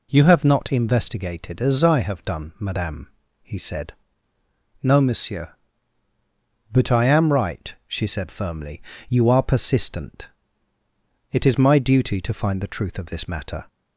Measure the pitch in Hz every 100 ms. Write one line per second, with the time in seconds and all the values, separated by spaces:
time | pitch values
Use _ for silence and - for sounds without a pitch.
0 | _ 139 151 175 143 139 - 127 117 120
1 | - 95 92 87 - 85 131 135 165 147
2 | 107 95 - 82 78 - 101 92 85 73
3 | 71 _ _ _ _ 98 - 82 76 _
4 | _ _ _ _ _ _ _ _ 131 143
5 | 135 117 - 95 76 _ _ _ _ _
6 | _ _ _ _ _ _ _ 127 120 120
7 | 123 151 165 139 95 - - - _ -
8 | 110 - 87 - 95 80 73 73 - -
9 | - 123 117 127 - 127 - 123 - -
10 | 69 - - _ _ _ _ _ _ _
11 | _ _ _ 127 139 120 131 147 123 135
12 | - 98 - 107 104 95 95 - 95 -
13 | 87 85 - 82 - 78 - _ _